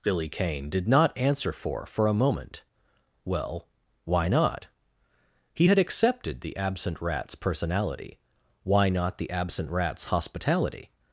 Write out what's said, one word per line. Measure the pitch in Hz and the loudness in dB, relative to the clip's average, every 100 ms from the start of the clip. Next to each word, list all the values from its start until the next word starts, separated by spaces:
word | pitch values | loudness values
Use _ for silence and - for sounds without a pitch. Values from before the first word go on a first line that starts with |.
Billy | 104 92 78 | 0 -2 -4
Kane | - 90 71 73 | -2 -2 -2 -4
did | 92 92 | -2 4
not | 135 160 - | 4 4 2
answer | 127 143 87 | 0 0 -2
for | - - 60 | -4 -6 -6
for | - - 107 | -6 0 2
a | |
moment. | 104 135 82 - - _ _ _ _ _ _ | 4 2 0 -6 -16 _ _ _ _ _ _
Well, | - 87 - 87 - _ _ _ | -4 -2 -2 -8 -12 _ _ _
why | - 87 85 | -2 0 2
not? | 135 143 - - _ _ _ _ _ _ _ _ | 2 0 -2 -14 _ _ _ _ _ _ _ _
He | - | 2
had | 175 196 | 4 6
accepted | 175 - 226 247 - 67 | 2 4 2 2 -6 -6
the | 80 - | -8 -4
absent | 95 98 92 80 | -4 -2 -4 -2
Rat's | 85 73 - | -2 -4 -6
personality, | - 117 101 82 92 95 67 - - _ _ _ _ | -4 -2 -2 0 0 -2 -6 -10 -16 _ _ _ _
why | 92 101 98 | 2 4 6
not | 92 90 - | 4 0 -2
the | 82 | -4
absent | 87 90 - 76 | -2 -2 -2 -2
Rat's | 90 85 - | 0 -2 -2
hospitality? | - 87 - - - - 110 - - _ _ | 0 0 0 -4 0 0 0 -4 -18 _ _